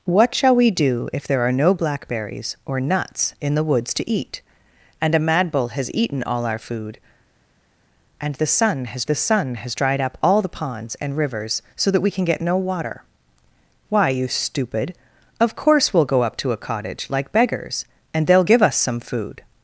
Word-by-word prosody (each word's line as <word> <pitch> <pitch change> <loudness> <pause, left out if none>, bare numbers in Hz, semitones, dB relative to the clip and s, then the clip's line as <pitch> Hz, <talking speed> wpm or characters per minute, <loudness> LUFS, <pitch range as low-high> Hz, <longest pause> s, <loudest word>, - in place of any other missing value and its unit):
"What 215 +7 +4
shall 260 -1 +5
we 245 -1 +5
do 135 - 0
if 140 - -5
there 130 -3 +1
are 125 - +2
no 150 +9 +4
blackberries 140 - -5
or 135 -1 -3
nuts 185 +8 -1
in 145 -2 -2
the 155 +1 +1
woods 125 -6 0
to - - -4
eat, - - -3 0.6
and 160 0 +1
a 160 - +5
mad 160 +3 +2
bull 135 -5 0
has 135 0 -5
eaten 180 - -1
all 120 -1 -3
our 115 -2 -2
food, 110 -2 -9 1.2
and 150 -1 -4
the 155 +3 -1
sun 140 - +2
has 125 +1 -4
the 150 - -1
sun 170 - +1
has 120 +1 -6
dried 135 0 +1
up 130 -1 -3
all 205 +3 +5
the 185 - -4
ponds 115 -9 -7
and 140 -1 -6
rivers 115 -8 -2
so 195 - +1
that 190 - +3
we 200 - +2
can 185 -1 -2
get 170 -1 0
no 175 +2 0
water? 185 -3 -4 0.9
Why, 205 -6 +4
you 130 -1 -1
stupid, 130 +4 -2 0.4
of 230 0 +2
course 305 -6 +4
we'll 165 -6 +4
go 125 -1 +2
up 115 - -3
to 130 -3 -1
a 110 - -7
cottage 110 -3 -6
like 135 +3 -3
beggars, 235 +3 +1 0.3
and 155 -1 +1
they'll 180 0 +7
give 220 +5 +5
us - - +5
some 120 -1 +1
food." 115 -4 -7
145 Hz, 200 wpm, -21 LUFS, 125-185 Hz, 1.2 s, they'll